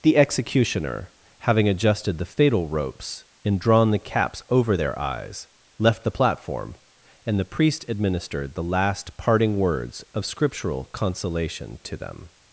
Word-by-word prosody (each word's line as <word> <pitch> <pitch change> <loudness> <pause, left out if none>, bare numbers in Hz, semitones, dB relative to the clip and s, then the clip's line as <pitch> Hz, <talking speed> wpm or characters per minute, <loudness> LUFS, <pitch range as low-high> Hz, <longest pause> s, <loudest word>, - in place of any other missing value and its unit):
The 155 -1 +6
executioner 135 -4 +2 0.3
having 110 -2 +4
adjusted 100 -2 +1
the 90 - -3
fatal 110 - +3
ropes, 75 -3 -5 0.2
and 100 -2 +1
drawn 110 +3 +6
the 105 - +3
caps - - -2
over 120 -6 +4
their 80 - -2
eyes, - - -6 0.3
left 115 0 +3
the - - 0
platform, - - -1 0.5
and 105 -3 0
the 95 - 0
priest 155 0 +1
administered 90 - -3
the 85 - -4
last 95 +3 -1
parting 110 -3 +3
words 80 -11 -1
of - - -4
scriptural 65 0 -2
consolation 85 -3 -4
to - - -8
them. - - -13
100 Hz, 145 wpm, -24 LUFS, 90-115 Hz, 0.5 s, The